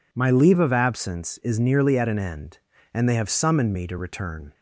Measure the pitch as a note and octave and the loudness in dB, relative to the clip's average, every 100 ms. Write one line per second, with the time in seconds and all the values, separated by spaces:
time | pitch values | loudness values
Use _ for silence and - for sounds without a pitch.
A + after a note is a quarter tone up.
0 | _ - C3 B2+ D#3 F3+ D#3+ B2 B2+ A#2 | _ -2 2 6 6 6 4 2 0 -2
1 | - F2 - - A#2+ A2 B2 C#3 C#3 B2+ | -6 -6 -8 -8 -4 0 2 2 2 2
2 | A2+ G#2+ F#2+ D#2 D#2 - _ _ _ A2+ | 0 -2 -4 -8 -14 -18 _ _ _ -2
3 | B2 A#2 G#2+ - D#3+ D#3+ A#2 F#2 F2 F2+ | 0 0 -2 -2 0 0 0 -2 -6 -8
4 | F#2 - F#2 D#2 C#2+ _ | -8 -8 -10 -10 -14 _